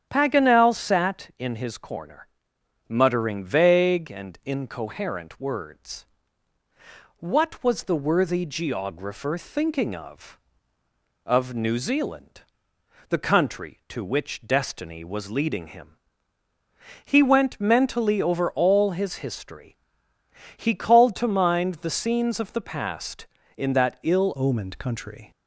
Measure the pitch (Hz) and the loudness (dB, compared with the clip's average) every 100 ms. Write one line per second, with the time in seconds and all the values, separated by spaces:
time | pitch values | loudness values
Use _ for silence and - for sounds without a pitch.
0 | _ 277 294 277 269 233 233 226 - 185 | _ 0 2 4 6 8 6 2 0 2
1 | 180 190 - _ 127 113 123 - - 101 | 2 -4 -16 _ -6 -4 -6 -8 -10 -12
2 | 76 71 - _ _ _ _ _ _ 117 | -12 -20 -20 _ _ _ _ _ _ 4
3 | 131 120 113 101 92 143 175 175 180 175 | 4 4 0 -4 0 4 6 6 4 0
4 | 160 98 98 - - 139 131 - 110 - | -4 -12 -12 -12 -8 -6 -6 -8 -8 -6
5 | 196 92 82 - 135 113 78 73 - - | -6 -6 -10 -10 -6 -6 -8 -18 -18 -18
6 | _ _ _ _ _ _ _ _ - - | _ _ _ _ _ _ _ _ -20 -20
7 | _ _ 170 254 320 - 247 233 - 160 | _ _ 0 0 0 0 -2 0 -2 0
8 | 143 170 185 175 170 135 165 104 98 82 | 2 2 2 0 -2 -4 -4 -2 -4 -6
9 | 98 104 143 170 - - 320 302 156 90 | -10 -6 -6 -6 -6 -2 -2 0 -4 -4
10 | 73 76 - - _ _ _ _ _ _ | -10 -18 -20 -20 _ _ _ _ _ _
11 | _ _ - 123 127 120 113 117 139 285 | _ _ 0 0 0 -4 -2 -2 -2 -4
12 | 180 76 - - _ _ _ _ _ _ | -4 -8 -16 -20 _ _ _ _ _ _
13 | _ 165 - 190 143 - 82 - _ 123 | _ -4 2 2 2 -4 -14 -16 _ -8
14 | 95 139 - - 113 135 - - 85 82 | -2 -4 -4 -14 0 0 0 -10 -12 -12
15 | 85 104 98 117 156 107 78 90 73 _ | -8 -8 -4 -4 -2 -4 -8 -16 -20 _
16 | _ _ _ _ _ _ _ _ - - | _ _ _ _ _ _ _ _ -20 -20
17 | - 285 262 269 269 - 202 240 262 247 | 2 4 6 4 4 -2 2 4 4 0
18 | 220 208 165 170 175 - 175 202 208 175 | 0 0 0 0 -2 2 4 4 2 0
19 | 196 - 123 - - 78 73 _ _ _ | -6 -6 -8 -10 -14 -18 -18 _ _ _
20 | _ _ _ _ - - 226 185 - 233 | _ _ _ _ -20 -4 -2 -2 6 6
21 | 240 - 233 196 180 175 180 170 165 - | 6 2 -2 2 2 2 -2 -4 -6 -4
22 | 233 240 233 233 208 233 - 156 104 80 | -2 0 -2 -4 -6 -6 -6 -6 -6 -6
23 | - - - _ _ - 135 131 127 - | -10 -14 -20 _ _ -6 0 2 0 -2
24 | 156 185 190 135 135 117 95 - 131 113 | 0 2 0 0 0 0 -4 -6 -6 -6
25 | - 101 107 _ | -8 -16 -20 _